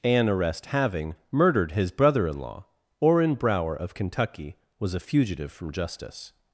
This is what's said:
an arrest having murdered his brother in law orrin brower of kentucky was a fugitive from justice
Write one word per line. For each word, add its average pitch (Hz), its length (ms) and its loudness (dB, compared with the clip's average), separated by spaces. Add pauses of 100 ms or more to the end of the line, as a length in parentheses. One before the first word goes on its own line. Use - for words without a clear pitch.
an 120 240 4
arrest 90 400 0
having 92 460 -2 (180)
murdered 131 420 2
his 92 180 0
brother 135 360 2
in 71 120 -6
law 60 260 -12 (340)
orrin 160 360 4
brower 92 400 0
of 90 200 -8
kentucky 92 640 -6 (220)
was 92 160 -4
a 90 60 -4
fugitive 92 520 -2
from 80 200 -10
justice - 600 -8 (220)